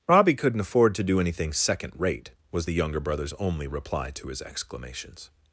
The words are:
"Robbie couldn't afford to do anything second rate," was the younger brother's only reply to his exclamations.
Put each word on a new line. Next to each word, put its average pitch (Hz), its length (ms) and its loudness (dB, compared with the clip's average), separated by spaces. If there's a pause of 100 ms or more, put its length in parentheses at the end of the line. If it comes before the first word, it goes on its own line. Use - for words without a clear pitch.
"Robbie 180 280 6
couldn't 123 240 0
afford 107 360 4
to 107 80 -2
do 95 160 4
anything 82 340 0
second - 420 -2
rate," 87 360 -4 (200)
was 85 140 -2
the 85 100 -4
younger 78 280 0
brother's 73 340 -4
only 82 320 -4
reply 69 440 -6
to - 180 -12
his 64 120 -10
exclamations. - 920 -14 (220)